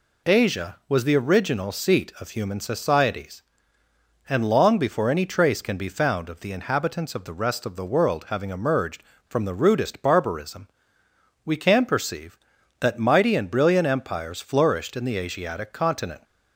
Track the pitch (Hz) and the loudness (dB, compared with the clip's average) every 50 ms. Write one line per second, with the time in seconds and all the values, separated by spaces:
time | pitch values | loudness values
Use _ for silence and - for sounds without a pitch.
0 | _ _ _ _ _ 170 190 233 247 190 - 98 85 87 - _ _ _ 139 131 | _ _ _ _ _ 4 4 6 4 2 0 -4 -8 -10 -12 _ _ _ 0 2
1 | 120 143 147 139 120 135 180 226 196 170 139 98 92 101 - - - - 190 123 | 2 4 2 2 4 4 4 4 4 2 -4 -2 -4 -6 -6 -4 2 2 2 2
2 | 82 - - - - - - 113 107 98 101 101 - - 113 - - - 143 143 | 2 -4 -14 -14 -14 -10 -6 -6 -4 -4 -4 -6 -6 -6 -8 -6 0 2 4 4
3 | 139 117 95 - - - - - _ _ _ _ _ _ _ _ _ _ _ _ | 4 2 0 -6 -14 -16 -20 -20 _ _ _ _ _ _ _ _ _ _ _ _
4 | _ _ _ _ _ - 139 123 113 107 107 127 170 208 233 202 143 110 - - | _ _ _ _ _ -2 -2 0 2 4 4 6 6 6 4 2 0 -2 -2 0
5 | 107 117 143 180 190 185 - - 175 147 107 - - - 101 90 95 90 - - | 0 0 2 0 -2 -2 0 2 2 2 2 -2 -4 -6 -6 -6 -6 -8 -4 -2
6 | 151 139 110 87 85 85 82 - - 101 98 90 - - 131 147 151 160 - 175 | -2 0 0 -4 -6 -10 -14 -12 -10 -10 -10 -8 -4 -2 -2 -2 -2 -4 -4 -6
7 | 165 - - 107 90 98 82 85 110 120 120 - - - 90 92 95 92 113 160 | -8 -8 -8 -10 -10 -10 -8 -4 -2 -2 -2 -4 -8 -10 -8 -8 -6 -2 0 0
8 | 170 127 85 80 - - 107 98 98 98 92 90 107 143 165 127 87 80 - - | 2 2 0 -4 -6 -8 -6 -6 -6 -6 -6 -4 -2 0 0 0 -2 -4 -8 -14
9 | _ _ _ _ _ _ - 120 107 95 90 92 143 196 220 165 98 - - - | _ _ _ _ _ _ -4 -4 -2 -2 -2 2 2 2 4 2 0 -4 -6 -4
10 | - 135 151 180 156 113 85 76 73 - - 98 101 _ _ _ _ _ _ _ | 0 2 2 4 2 0 -6 -6 -10 -14 -16 -16 -20 _ _ _ _ _ _ _
11 | _ _ _ _ _ _ _ _ _ 156 156 151 - 185 202 247 254 - 147 - | _ _ _ _ _ _ _ _ _ -4 -4 2 4 4 6 6 4 2 0 -2
12 | - - - 76 80 90 _ _ _ _ _ _ _ _ _ _ - 123 - 117 | -2 -4 -8 -10 -12 -16 _ _ _ _ _ _ _ _ _ _ 0 0 0 2
13 | 113 120 139 180 214 240 214 147 107 90 107 123 147 170 180 185 175 139 135 131 | 2 4 6 6 4 4 0 -2 -2 -2 0 2 4 4 4 4 2 2 0 -2
14 | 131 - 95 85 82 82 90 - - - - 135 165 156 98 82 - - - 123 | -2 -6 -8 -6 -6 -8 -10 -12 -10 -2 2 2 4 4 2 -2 -4 -8 -8 -6
15 | 117 131 113 95 90 87 - 92 87 82 82 87 107 - - - 165 165 156 - | -6 -4 -4 -4 -4 -6 -6 -8 -8 -8 -6 -8 -10 -12 -6 -2 -2 -2 -2 -4
16 | - 90 76 - _ _ _ _ _ _ _ | -6 -8 -10 -14 _ _ _ _ _ _ _